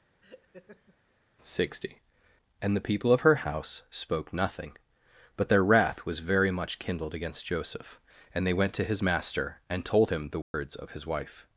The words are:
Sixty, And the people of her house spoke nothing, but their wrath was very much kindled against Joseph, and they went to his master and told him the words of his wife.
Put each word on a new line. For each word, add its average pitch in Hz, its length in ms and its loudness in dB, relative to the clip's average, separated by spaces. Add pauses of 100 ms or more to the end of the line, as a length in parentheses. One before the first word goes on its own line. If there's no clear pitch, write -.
(1400)
Sixty, - 600 -4 (600)
And 101 140 2
the 98 60 0
people 113 320 4
of 123 80 4
her 156 180 6
house - 540 -4
spoke - 420 -4
nothing, - 400 -4 (640)
but - 140 0
their 98 120 6
wrath 104 440 4
was 82 140 -4
very 95 300 2
much 90 280 -4
kindled 80 340 -6
against 80 320 -6
Joseph, - 540 -6 (360)
and 92 120 0
they 90 80 2
went 98 200 2
to 98 100 0
his 101 180 -2
master 87 560 0 (120)
and 90 160 -4
told 107 260 4
him 76 200 -4
the 85 100 -6
words 73 360 -8
of - 160 -14
his 78 160 -10
wife. 73 400 -8 (100)